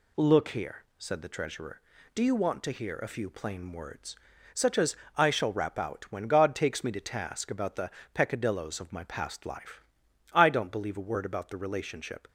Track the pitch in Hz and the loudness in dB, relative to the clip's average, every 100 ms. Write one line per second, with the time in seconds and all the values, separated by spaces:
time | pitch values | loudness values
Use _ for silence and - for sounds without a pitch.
0 | _ - 151 151 - 117 85 - _ _ | _ 2 8 8 6 -6 -6 -10 _ _
1 | - 90 78 - 80 - 80 - _ - | -6 -6 -6 -6 -6 -6 -12 -14 _ -20
2 | - - 247 247 175 113 - 127 107 82 | -8 0 2 4 2 0 -6 -4 -6 -6
3 | 110 - 95 - 110 95 90 85 73 - | -6 -6 -8 -6 -6 -6 -8 -8 -10 -12
4 | - - - - - - 254 226 160 - | -16 -16 -20 -20 -12 0 2 2 0 -2
5 | - - 151 - 113 101 82 - 82 - | -8 2 2 4 0 0 -2 -2 -6 -8
6 | - 98 113 151 151 131 147 - 127 98 | -10 -8 4 6 6 6 0 0 -4 -6
7 | - 117 82 - - 101 98 - 90 - | -6 -6 -6 -8 -8 -4 -4 -4 -8 -10
8 | - - 143 123 117 98 80 - 92 87 | -8 0 2 2 0 0 -4 -8 -8 -10
9 | 85 - 76 - - - - - _ _ | -8 -6 -6 -6 -10 -10 -12 -20 _ _
10 | _ _ _ 170 165 131 95 107 104 98 | _ _ _ 6 6 6 0 -4 -4 -6
11 | 98 107 98 95 - 95 95 101 - 82 | -2 -2 -2 -4 -6 -6 -4 -4 -4 -10
12 | - 82 - | -10 -12 -12